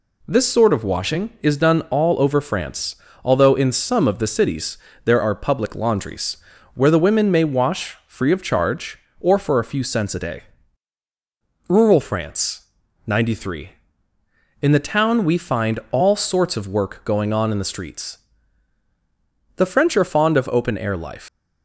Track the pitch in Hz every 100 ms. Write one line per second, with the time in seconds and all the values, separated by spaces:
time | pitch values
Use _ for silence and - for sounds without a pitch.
0 | _ _ - 202 - 240 220 127 107 90
1 | 95 156 220 - 151 143 160 165 - 135
2 | 165 - 139 143 - 101 71 - - -
3 | - - 120 131 135 131 135 123 - 247
4 | 135 101 110 - 98 80 - - - -
5 | - 120 107 98 - 135 107 101 113 104
6 | - - - - - - _ - 139 160
7 | 185 220 208 170 160 127 127 185 - -
8 | _ - 131 185 - 104 85 165 - -
9 | _ _ 175 196 - 127 110 139 123 117
10 | 101 90 85 73 - _ _ _ _ _
11 | _ _ _ _ _ _ - 190 226 170
12 | - 92 78 - - - _ _ _ _
13 | - 107 117 107 98 80 92 _ _ _
14 | _ _ _ _ _ _ 143 147 - 208
15 | 220 233 165 170 - 123 110 110 - 123
16 | 190 208 - 185 180 113 98 104 98 -
17 | - 104 107 107 110 104 92 - 82 -
18 | - - _ _ _ _ _ _ _ _
19 | _ _ _ _ _ - 180 262 330 208
20 | 175 151 160 151 127 123 120 104 101 92
21 | 78 - - _ _ _